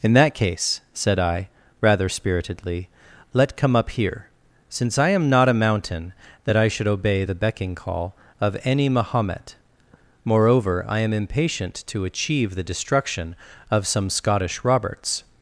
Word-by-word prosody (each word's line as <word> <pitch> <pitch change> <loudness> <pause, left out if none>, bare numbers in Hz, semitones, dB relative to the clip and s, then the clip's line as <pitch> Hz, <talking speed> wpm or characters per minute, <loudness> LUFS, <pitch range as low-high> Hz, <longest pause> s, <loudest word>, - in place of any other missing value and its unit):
"In 110 +1 +4
that 140 +3 +7
case," 105 -8 0
said 100 -2 +1
I, 90 +2 -1 0.3
rather 105 -4 +4
spiritedly, 90 -1 -4 0.4
"let 135 +2 +3
come 140 -4 +2
up 115 - +2
here, - - -4 0.4
since 115 - -2
I 140 +5 +5
am 190 -7 +3
not 130 -1 +6
a 130 - +6
mountain 105 -6 -1 0.3
that 110 - +2
I 110 0 +5
should 110 0 -2
obey 100 -1 +1
the 95 -1 -3
becking 95 -2 -3
call 85 +2 -7 0.2
of 105 -2 0
any 135 +1 +2
Mahomet. 115 -6 -1 0.7
Moreover, 110 -4 +3
I 110 +1 -1
am 110 0 0
impatient 105 - -3
to 100 -4 -4
achieve 110 - -1
the 95 0 -5
destruction 90 -2 -2 0.4
of 105 -3 +1
some 95 -1 0
Scottish 100 +3 0
roberts." 125 -5 0
105 Hz, 150 wpm, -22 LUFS, 95-120 Hz, 0.7 s, that